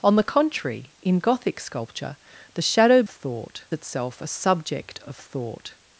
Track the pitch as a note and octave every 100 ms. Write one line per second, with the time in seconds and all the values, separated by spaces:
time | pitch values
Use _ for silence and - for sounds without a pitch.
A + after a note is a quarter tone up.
0 | G3+ G#3+ - C#4+ D#4 - C#3 A2 B2 _
1 | F#3 F3+ A3+ B3 - - - B2 A2+ -
2 | C3+ C#3 _ - - - - - A#3 B3+
3 | G#3+ - C3+ A#2 - - - D#3 - C3+
4 | B2 - C3+ - G3 F3+ D#3 C#3+ - -
5 | - - - C3+ A#2 - - - _